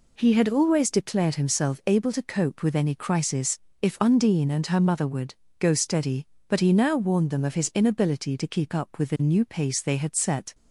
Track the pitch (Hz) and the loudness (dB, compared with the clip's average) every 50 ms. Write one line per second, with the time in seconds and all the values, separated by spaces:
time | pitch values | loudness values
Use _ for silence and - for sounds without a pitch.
0 | _ _ _ - 233 240 220 220 233 214 226 269 311 320 320 302 269 - - 202 | _ _ _ 0 2 4 4 4 2 2 2 2 4 4 4 2 2 0 0 -2
1 | - - - 196 175 160 151 151 139 139 - - 156 139 135 - _ 196 196 214 | -4 0 -2 0 0 0 0 0 -2 -2 0 0 0 -2 -2 -2 _ 2 2 2
2 | 214 254 233 262 - - - 208 180 139 - - - 160 147 151 147 151 139 _ | 0 -2 -4 -4 -8 -6 -2 -2 -2 -2 -2 -2 -4 -2 0 0 0 -2 -2 _
3 | - - 180 170 151 - - 131 131 - - - - - _ _ - 190 - - | -2 -2 -2 0 0 -2 -4 -4 -4 -4 -6 -8 -12 -20 _ _ -4 -4 -2 0
4 | 208 233 254 247 240 220 190 165 147 143 147 156 156 - 175 185 180 180 175 156 | 2 2 4 4 4 4 2 2 2 0 0 -2 -2 0 0 2 2 2 2 0
5 | 156 139 143 135 131 135 - _ - - _ _ - 170 156 - - - - 160 | -2 -4 -4 -6 -8 -8 -12 _ -20 -20 _ _ 0 0 2 0 -2 -2 -2 -2
6 | 147 143 131 135 147 _ - - _ _ 202 190 180 185 180 202 233 294 320 269 | -2 -2 -4 -4 -6 _ -20 -20 _ _ -2 2 4 4 4 4 4 2 0 -2
7 | 202 185 185 180 165 147 143 139 139 143 - 170 151 - _ 208 208 240 214 - | 0 0 0 0 0 0 -2 -2 -2 -2 -2 -4 -4 -2 _ 0 0 2 2 0
8 | 208 170 147 - - 143 135 131 - - - 180 151 - - 160 143 _ - - | 0 0 0 -4 -4 -6 -4 -4 -6 -4 -2 -4 -4 -2 -4 -6 -6 _ -4 -4
9 | 151 139 156 - 147 147 160 202 226 _ - 170 147 135 131 - - 147 139 139 | -4 -2 0 0 0 2 2 0 0 _ -4 -4 -4 -2 -4 -4 -2 -2 -2 -2
10 | 147 156 - - - - 147 127 - - - _ _ _ | -4 -4 -4 -4 -2 -2 -2 -4 -6 -12 -20 _ _ _